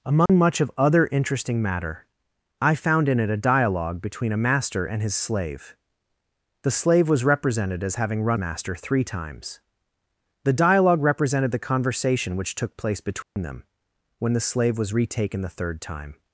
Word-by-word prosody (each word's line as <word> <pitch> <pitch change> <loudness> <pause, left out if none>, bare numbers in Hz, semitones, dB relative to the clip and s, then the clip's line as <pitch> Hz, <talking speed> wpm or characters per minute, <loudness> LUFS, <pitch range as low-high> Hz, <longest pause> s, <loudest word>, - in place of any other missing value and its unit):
Among 165 +7 +4
much 170 -1 +4
of 145 - 0
other 155 +4 +5
interesting 135 -4 -1
matter, 90 -6 -5 0.5
I 150 +5 +4
found 160 0 +2
in 130 -3 +2
it 110 -2 0
a 110 - -1
dialogue 95 -9 +1
between 110 +3 -5
a 110 +2 -1
master 125 -7 +1
and 110 +2 -5
his 105 -2 -2
slave. 90 - -4 0.9
The 140 - +1
slave 170 +5 +4
was 150 -6 +2
represented 115 -11 0
as 95 -1 -2
having 110 -2 -2
run 115 0 +1
master 90 0 -5
three 130 +8 -1
times. 80 - -10 0.8
The 135 - +3
dialogue 175 +2 +5
represented 140 -3 +1
the 125 - -2
conversation 130 -5 -1
which 95 -1 -4
took - - -6
place 105 -3 -4
between 100 0 -8
them, 70 -7 -11 0.6
when 115 +1 0
the 120 - +1
slave 120 -1 0
was 110 -2 -3
retaken 110 -4 -2
the 95 - -5
third 85 -2 -7
time. 75 -2 -12
115 Hz, 170 wpm, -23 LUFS, 95-140 Hz, 0.9 s, other